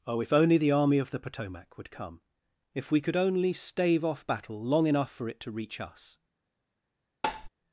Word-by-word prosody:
Oh, 115 -1 -2
if 115 - -3
only 165 +3 +7
the 150 -3 +2
Army 145 0 +4
of 135 -2 -2
the - - -5
Potomac 90 -5 -12
would - - -15
come! 85 0 -13 0.5
If - - -8
we 150 -1 +4
could 165 +4 -2
only 185 0 +2
stave 170 -1 0
off 155 -3 -3
battle 110 -1 -6
long 155 +7 +2
enough 145 -3 +1
for 120 - -9
it 115 - -10
to 120 - -9
reach 110 -1 -9
us!" - - -14
145 Hz, 185 wpm, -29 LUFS, 115-165 Hz, 0.5 s, only